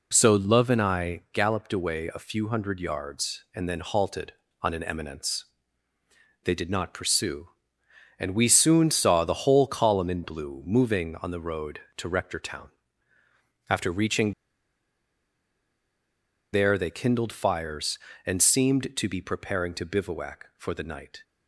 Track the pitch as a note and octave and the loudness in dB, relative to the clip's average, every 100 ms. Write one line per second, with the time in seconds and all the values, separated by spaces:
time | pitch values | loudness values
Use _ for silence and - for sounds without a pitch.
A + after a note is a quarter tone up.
0 | _ - A#2 G#2 G2 A#2 A#2+ A#2 G#2 F#2 | _ 4 6 6 4 4 4 2 2 0
1 | F2 E2+ _ - G#2 A2 - G2+ E2+ D#2+ | -2 -6 _ 0 0 0 -2 -2 -2 -4
2 | E2 - - G#2+ G#2+ A#2 G2+ F#2 E2+ D2 | -6 -10 -8 -6 -2 -4 -4 -6 -6 -6
3 | C#2+ C#2 - - _ - F2 E2+ - G#2+ | -8 -8 -8 -8 _ -8 -6 -6 -2 -2
4 | G2 - - _ _ _ E2+ E2 E2+ D#2+ | -2 -4 -12 _ _ _ -4 -4 -6 -8
5 | D2+ C2+ - - - _ _ _ _ _ | -8 -8 -8 -8 -12 _ _ _ _ _
6 | _ _ _ _ - F2 E2+ G2 E2+ - | _ _ _ _ -4 -4 -2 -4 -4 -6
7 | F2+ - G2+ D2 - _ _ _ _ - | -2 0 -2 -6 -12 _ _ _ _ -20
8 | - _ F#2+ F#2+ A#2 - D#3+ E3 D#3+ - | -20 _ -2 2 4 6 6 6 6 4
9 | G#2 E2+ E2+ E2 - C#3 C3 - A2+ G2+ | 4 4 4 0 6 6 4 2 4 4
10 | F2 F2+ D#2 D#2+ D2 C#2 D#2 A#2 B2 G2+ | 0 -2 -4 -8 -8 -10 0 2 4 0
11 | E2 E2 F2+ F2 E2 D#2+ D2+ D2+ - - | -2 -6 -8 -6 -6 -6 -8 -10 -16 -12
12 | F2 F2+ - D#2+ - C#2 B1 _ _ _ | -4 -4 -4 -12 -10 -14 -16 _ _ _
13 | _ _ _ _ _ _ _ F#2+ F#2+ F2+ | _ _ _ _ _ _ _ -2 0 -2
14 | G#2+ - G#2+ - _ _ _ _ _ _ | 0 2 0 -2 _ _ _ _ _ _
15 | _ _ _ _ _ _ _ _ _ _ | _ _ _ _ _ _ _ _ _ _
16 | _ _ _ _ _ G2+ G2+ G2 E2+ - | _ _ _ _ _ 2 4 2 -2 -2
17 | A#2+ A#2 A#2 - G2+ E2+ D#2+ D2+ - - | 0 0 -2 -2 -2 0 -6 -6 -6 -8
18 | - - - F#2+ - C3+ C3 C3+ - - | -14 -10 -4 2 2 4 2 2 -2 -6
19 | G#2 F#2 - F#2 - G2 F2 F2 E2+ G2+ | -4 -6 -6 -8 -4 -4 -2 -6 -4 -4
20 | F#2 D#2 C#2+ - - _ - E2+ D#2 D2 | -4 -8 -8 -12 -20 _ -8 -8 -8 -10
21 | C#2 - - _ | -14 -20 -20 _